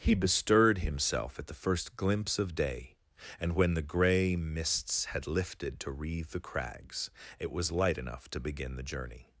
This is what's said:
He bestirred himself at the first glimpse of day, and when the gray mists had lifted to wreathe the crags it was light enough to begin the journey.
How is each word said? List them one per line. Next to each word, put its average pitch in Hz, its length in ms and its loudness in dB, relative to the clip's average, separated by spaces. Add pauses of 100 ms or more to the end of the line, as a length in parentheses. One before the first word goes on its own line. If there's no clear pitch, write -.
He 226 140 6
bestirred 107 640 6
himself 71 580 -2
at - 80 -8
the - 80 -12
first - 420 -2
glimpse 104 440 0
of 92 160 -2
day, 64 400 -2 (440)
and 85 140 0
when 87 220 4
the 80 80 0
gray 92 520 4
mists 80 800 -2
had 67 140 -4
lifted 73 520 -2
to - 120 -6
wreathe 78 400 -4
the 90 80 -4
crags - 720 -8 (260)
it - 140 -6
was 87 200 -2
light 85 280 2
enough 62 300 -10
to - 100 -6
begin 65 380 -6
the 65 120 -8
journey. 62 380 -10 (140)